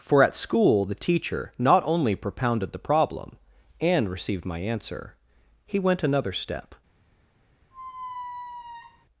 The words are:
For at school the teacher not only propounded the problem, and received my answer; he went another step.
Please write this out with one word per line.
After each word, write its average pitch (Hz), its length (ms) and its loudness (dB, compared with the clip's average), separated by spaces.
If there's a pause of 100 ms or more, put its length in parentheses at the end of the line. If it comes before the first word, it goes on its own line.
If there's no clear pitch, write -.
For 139 220 6
at 107 120 2
school 151 480 4
the 98 120 -4
teacher - 640 -2
not 147 240 6
only 151 340 2
propounded 113 560 -2
the - 160 -10
problem, - 500 0 (440)
and 156 280 2
received 92 360 -4
my 85 140 -4
answer; - 580 -6 (500)
he 202 140 -2
went 180 240 2
another 139 280 2
step. - 440 -8 (2500)